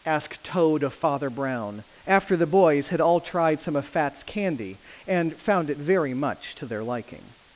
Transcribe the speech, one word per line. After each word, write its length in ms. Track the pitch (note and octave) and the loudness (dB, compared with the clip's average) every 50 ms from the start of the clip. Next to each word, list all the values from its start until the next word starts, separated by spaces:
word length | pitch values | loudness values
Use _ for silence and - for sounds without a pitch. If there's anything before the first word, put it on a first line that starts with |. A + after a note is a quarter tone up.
| _ | _
asked 380 | D#3+ D#3 D3+ - - - - - | 0 0 0 -2 -6 -12 -14 -12
Toad 400 | - - F#3 E3 D#3+ D#3 D3+ C#3+ | -4 2 4 4 4 4 2 0
of 100 | C3+ - | -2 -2
Father 340 | - - D#3 C#3+ C3+ D3 C3+ | -2 0 0 0 0 -4 -4
Brown, 540 | A#2 C3+ C3+ C3+ C3 A#2+ A2 G#2 G#2 G#2 - - - - - | -4 -4 -4 -2 -2 -4 -4 -6 -8 -10 -14 -16 -20 -14 0
after 280 | - F#3+ G3 - - F#3+ | 2 2 2 4 2 2
the 120 | E3 E3+ | 2 2
boys 420 | D3+ E3 G3 F#3 D#3+ D3 C#3+ C3+ - | 4 6 6 6 6 6 4 0 0
had 120 | F3+ D#3+ | 0 2
all 180 | D#3 E3+ E3+ E3+ | 4 4 4 2
tried 420 | - - - F3+ E3 D#3+ D#3 - | 0 -2 -2 0 2 2 2 0
some 140 | - F3 D3+ | -2 -4 -4
of 100 | C#3+ C3+ | -4 -4
Fat's 380 | - - F3 D3+ C#3+ - - - | -2 -2 -2 -2 -2 -4 -8 -14
candy 560 | - - G#3+ G3+ F#3 D#3 A#2+ G#2+ F#2+ F#2+ - - - - - - | -10 -6 -4 -4 -2 -4 -4 -6 -10 -12 -14 -18 -20 -20 -16 -6
and 340 | - F#3+ F3 E3+ D#3+ D#3 - | -2 0 0 0 0 -4 -4
found 300 | - - G3+ F3+ D#3+ D3 | 0 2 2 2 2 -2
it 80 | D3 | -4
very 360 | D3 C#3+ D#3+ F#3+ F#3 D#3 C3+ B2+ | -4 0 2 2 2 2 0 -2
much 420 | C3 D3 C3 G2 - - - - | -2 -2 -2 -4 -6 -10 -14 -12
to 100 | - C#3+ | -12 -10
their 180 | A#2 A2+ G#2+ A2 | -6 -6 -6 -4
liking. 520 | A#2 B2 A#2+ - - - - - - A#2+ - - - - | -4 -6 -6 -8 -12 -18 -18 -18 -20 -20 -20 -20 -20 -20